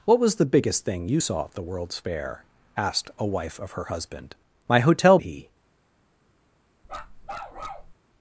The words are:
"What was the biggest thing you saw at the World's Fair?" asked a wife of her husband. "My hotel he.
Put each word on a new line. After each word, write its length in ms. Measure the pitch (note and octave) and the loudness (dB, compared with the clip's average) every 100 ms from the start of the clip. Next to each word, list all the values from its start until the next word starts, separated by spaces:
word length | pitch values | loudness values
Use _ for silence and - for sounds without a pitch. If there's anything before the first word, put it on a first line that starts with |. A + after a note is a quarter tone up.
"What 140 | - A#3+ | 6 6
was 160 | A#3 | 4
the 100 | - | 4
biggest 380 | D3+ D3 A#2 - | 4 4 2 -2
thing 240 | - F2+ F2 | -4 -4 -2
you 140 | D#3 | -2
saw 260 | - E2 C#2+ | 0 -4 -4
at 100 | - | -8
the 60 | |
World's 380 | E2+ F#2 F2 - | -8 -8 -8 -10
Fair?" 460 | F#2+ D#2+ C2+ A#1 _ _ _ - | -6 -6 -6 -10 _ _ _ -6
asked 340 | G#2 - - - | -4 -4 -8 -6
a 80 | G#2 | -4
wife 340 | F#2+ D#2+ - | -4 -6 -10
of 120 | G2 | -10
her 140 | - - | -10 -8
husband. 480 | E2+ - C2+ B1+ - _ _ - | -8 -8 -14 -16 -20 _ _ 2
"My 100 | A#2+ | 4
hotel 400 | B2+ E3+ F3+ F#3+ | 6 6 6 6
he. 300 | F2+ C#2+ - _ _ _ _ _ _ _ _ _ _ _ _ _ _ C6+ C6+ - - - - - C6+ - - - _ _ | 2 -14 -16 _ _ _ _ _ _ _ _ _ _ _ _ _ _ -16 -16 -20 -14 -14 -14 -14 -12 -14 -18 -20 _ _